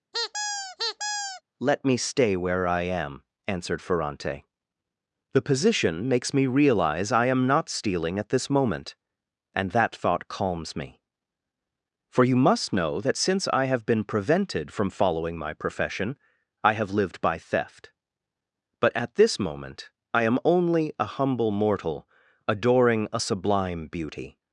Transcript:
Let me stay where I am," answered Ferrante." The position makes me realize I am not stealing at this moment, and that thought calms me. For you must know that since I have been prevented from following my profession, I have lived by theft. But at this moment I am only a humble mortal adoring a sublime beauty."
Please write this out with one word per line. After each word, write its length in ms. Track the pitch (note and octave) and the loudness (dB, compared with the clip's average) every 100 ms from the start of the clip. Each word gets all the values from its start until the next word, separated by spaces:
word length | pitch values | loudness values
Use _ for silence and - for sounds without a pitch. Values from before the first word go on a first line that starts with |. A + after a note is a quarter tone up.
| _ A4+ A4 G5+ G#5 G5+ F#5+ F5 A#4 G#4 G#5 G#5 G5 F#5+ _ _ | _ -8 -6 -6 -8 -8 -12 -8 -8 -8 -8 -6 -8 -14 _ _
Let 240 | B2 C#3+ | -2 0
me 120 | C3+ B2 | 0 -2
stay 400 | - - A#2 F#2 | -2 0 0 0
where 300 | F2+ F2+ F2+ | 0 0 0
I 160 | F2 | 0
am," 400 | F2+ F2+ D2 C#2 _ _ - | -2 -4 -6 -10 _ _ -6
answered 340 | F#2 - E2 | -6 -4 -8
Ferrante." 640 | - F2 D2+ C#2+ D#2 C#2 _ _ _ _ _ _ _ _ _ | -2 -2 -2 -6 -8 -8 _ _ _ _ _ _ _ _ _
The 80 | C3+ | -2
position 680 | - C3+ G3+ A3 G2+ E2 B2+ | 0 2 2 2 0 -2 -2
makes 260 | B2+ - | -2 0
me 140 | C#3 C3+ | 0 2
realize 640 | C3 C#3+ G#2+ D#2+ D#2 G#2 | 2 4 4 2 0 0
I 160 | A#2 B2 | 0 2
am 180 | B2+ B2+ | 2 2
not 240 | D3 - | 0 -2
stealing 480 | - A2 F2+ E2 F#2+ | -6 -2 -2 -2 -4
at 120 | G#2+ | -2
this 200 | C3 - | -2 2
moment, 460 | C#3 B2+ D2+ - - _ _ _ _ _ | 2 2 -2 -8 -20 _ _ _ _ _
and 160 | F#2+ F#2+ | -4 0
that 240 | A#2 G#2+ - | 2 2 0
thought 320 | G2+ F2 - | 0 0 -2
calms 480 | - G2 E2+ D#2 - | -4 -2 -2 -6 -10
me. 240 | C2+ _ _ _ _ _ _ _ _ _ _ _ _ | -10 _ _ _ _ _ _ _ _ _ _ _ _
For 140 | - | 2
you 120 | B2+ B2+ | 4 6
must 360 | D3 A#3 - | 4 4 0
know 280 | G2+ D#2+ D2+ | 0 0 0
that 140 | C3 - | -2 0
since 320 | - F#3+ - | 0 0 0
I 180 | C3 C3+ | 0 0
have 200 | B2+ A2+ | -2 0
been 180 | A2 | 0
prevented 680 | G2 G#2+ G2+ F3 G3+ F2+ D2 | 0 -2 2 0 0 -4 -6
from 160 | - G2 | -2 -4
following 480 | - G2 E2 E2 E2+ | 2 0 2 -4 -6
my 160 | D2+ | -8
profession, 640 | D#2 F2 - D2+ - G2 D3 _ _ _ _ | -6 -8 -4 -4 -2 -6 -6 _ _ _ _
I 100 | A2 | 0
have 160 | A2 G2+ | 2 -2
lived 320 | G2+ F#2+ - | 0 -2 0
by 160 | F2+ E2+ | -2 -2
theft. 540 | - F2+ - - - _ _ _ _ _ _ _ _ _ | -2 -2 -2 -14 -20 _ _ _ _ _ _ _ _ _
But 160 | A#2 - | 0 0
at 200 | A#2+ - | -4 4
this 220 | A3+ - | 4 4
moment 520 | F2+ C#2+ C2+ - - _ _ | -4 -4 -12 -14 -20 _ _
I 100 | A#2 | 0
am 160 | A2+ B2 D3 | 2 4 4
only 480 | F3+ F3 E3+ D3+ - | 4 4 2 0 -4
a 80 | G#2+ | -6
humble 460 | - C3+ B2 A2+ | 0 0 2 0
mortal 560 | G2+ G#2+ G2 E2+ C#2+ - _ _ _ - | 2 2 2 -2 -6 -10 _ _ _ -4
adoring 600 | G#2+ A#2 B2+ A#2+ A2+ G#2+ | 0 4 6 6 4 0
a 80 | A#2 | -4
sublime 680 | - G2+ G2 G2+ F#2 E2+ D2+ | -2 -2 2 2 2 -4 -6
beauty." 520 | F2 D2+ - - _ _ | -8 -8 -8 -14 _ _